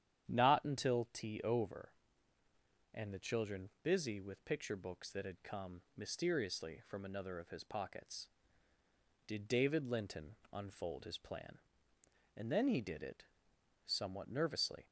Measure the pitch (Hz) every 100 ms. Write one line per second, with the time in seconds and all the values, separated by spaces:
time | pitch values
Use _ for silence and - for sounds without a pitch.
0 | _ _ - 120 127 147 147 135 135 123
1 | 117 - 110 107 107 120 98 - - _
2 | _ _ _ _ _ _ _ _ _ 113
3 | 104 95 - 117 104 98 92 _ 151 190
4 | 139 104 98 95 - 151 - 101 90 90
5 | - 98 98 92 - 101 92 90 - -
6 | - - 175 165 95 - 80 80 - 101
7 | 98 98 92 87 85 85 - 107 95 -
8 | - - - _ _ _ _ _ _ _
9 | _ _ - 107 104 123 139 156 131 120
10 | 101 - 76 - - 101 98 - 87 71
11 | - - - 92 50 50 _ _ _ _
12 | _ _ _ - 113 170 277 170 92 76
13 | 69 - - _ _ _ _ _ - -
14 | 101 98 - 131 160 - - - -